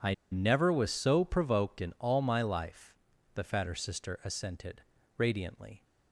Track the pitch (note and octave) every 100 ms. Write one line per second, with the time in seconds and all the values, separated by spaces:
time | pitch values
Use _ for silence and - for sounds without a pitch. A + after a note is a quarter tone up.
0 | G2 G2 _ F#2 G2+ C3+ F3 D#3 G#2+ -
1 | C3+ D#3+ F3+ F3+ D3+ G#2 G2+ - F2 -
2 | A#2+ C3+ C3 A#2 A2+ F2 E2 - - _
3 | _ _ _ - - G#2 F2+ E2+ - F2+
4 | - F2+ G2 - G2+ F2 - - _ _
5 | _ - A#2+ G#2 F2 - G2+ G#2 _ _
6 | _